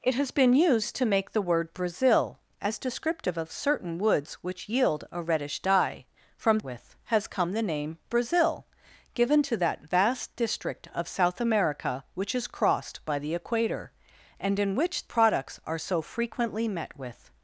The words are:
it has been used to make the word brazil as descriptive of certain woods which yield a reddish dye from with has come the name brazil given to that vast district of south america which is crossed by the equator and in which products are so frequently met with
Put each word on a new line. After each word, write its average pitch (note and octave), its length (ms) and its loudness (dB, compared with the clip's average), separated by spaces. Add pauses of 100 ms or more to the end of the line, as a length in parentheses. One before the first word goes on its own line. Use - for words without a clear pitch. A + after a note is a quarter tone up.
it B3 120 2
has C4+ 160 -2
been B3+ 220 4
used C4 420 4
to C4 100 0
make G3 260 0
the G#3+ 120 0
word E3 320 0
brazil F3+ 640 2 (200)
as A3 200 -4
descriptive B3+ 580 -4
of E3 140 -6
certain F3 480 -2
woods F3+ 420 0
which - 260 -8
yield G#3 440 0
a F3 100 -6
reddish D#3 380 -2
dye F3+ 460 0 (320)
from A3 240 2
with B2+ 420 -12
has G#3+ 220 2
come F3+ 260 -2
the A3 100 0
name D#3 340 -2 (140)
brazil A#3+ 560 2 (480)
given C4+ 300 4
to A3 120 0
that D#3 320 -2
vast G#3 480 0
district - 560 -4
of E3 160 -4
south F3+ 320 0
america E3 720 0
which G3 220 -4
is B3 120 -2
crossed - 600 -2
by D3 120 0
the D3+ 160 -2
equator F#3+ 560 -2 (480)
and G3 200 0
in G3+ 180 0
which - 300 -2
products G#3+ 640 2
are D#3+ 140 -4
so E3 220 0
frequently A#3 680 -4
met F3 280 -6
with B2 340 -12 (120)